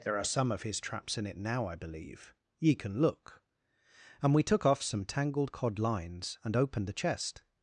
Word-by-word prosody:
"There 105 - 0
are 100 - +1
some 130 -3 +2
of 100 - -4
his 105 -4 -2
traps - - -4
in 105 - -3
it 95 -3 -10
now, 115 +5 -2
I 85 - -7
believe; 80 -1 -13 0.2
ye 160 -2 +6
can 110 0 -5
look." 160 - 0 0.8
And 140 0 +6
we 150 - +8
took 215 +1 +2
off 135 0 +6
some 105 -7 -2
tangled 140 +5 -1
cod 120 -5 -2
lines 95 -6 -3
and 110 0 -2
opened 120 -6 +1
the 100 - -5
chest. - - -2
110 Hz, 205 wpm, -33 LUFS, 100-140 Hz, 0.8 s, we